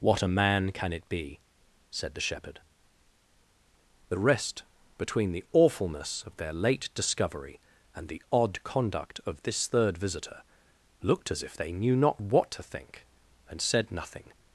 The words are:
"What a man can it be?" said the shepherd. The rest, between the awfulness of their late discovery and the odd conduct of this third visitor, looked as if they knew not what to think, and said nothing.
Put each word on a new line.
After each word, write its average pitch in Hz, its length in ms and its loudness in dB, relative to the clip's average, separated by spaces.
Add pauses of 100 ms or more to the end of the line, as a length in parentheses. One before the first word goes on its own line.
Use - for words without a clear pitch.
"What 104 220 4
a 92 140 2
man 101 340 4
can 90 220 -4
it 82 160 -8
be?" 76 320 -6 (500)
said - 240 -8
the 78 120 -6
shepherd. - 340 -8 (1500)
The 92 80 -2
rest, 117 460 0 (340)
between 104 340 -2
the 87 200 -6
awfulness 92 760 2
of - 120 -16
their 80 160 -6
late 113 420 0
discovery 78 680 -4 (360)
and 82 100 -10
the 78 240 -10
odd 117 320 2
conduct 98 640 -2
of 87 160 -8
this - 240 -4
third 107 300 2
visitor, 87 460 -6 (600)
looked - 300 0
as 73 100 -6
if - 140 -14
they 82 160 -6
knew 113 240 2
not 139 260 2
what 107 300 2
to - 120 -12
think, - 440 -14 (420)
and 82 140 -10
said - 280 2
nothing. - 440 -10 (220)